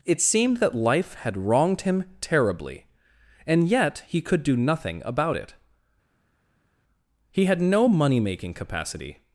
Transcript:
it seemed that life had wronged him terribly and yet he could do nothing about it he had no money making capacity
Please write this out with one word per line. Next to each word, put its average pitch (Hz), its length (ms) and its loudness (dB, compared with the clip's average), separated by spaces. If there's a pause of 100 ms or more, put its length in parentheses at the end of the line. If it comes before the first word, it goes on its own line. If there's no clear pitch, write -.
it 170 160 0
seemed 240 360 2
that 226 160 0
life 123 400 0
had 101 240 -6
wronged 131 440 2
him 185 280 -2 (120)
terribly 87 680 -2 (580)
and 165 220 2
yet 196 400 0
he 165 140 -2
could 170 220 0
do 139 120 2
nothing 120 500 -2
about 147 320 -2
it - 200 -10 (1800)
he 190 140 2
had 180 160 0
no 208 280 4
money 143 320 4
making 95 360 -4
capacity 73 680 -10 (140)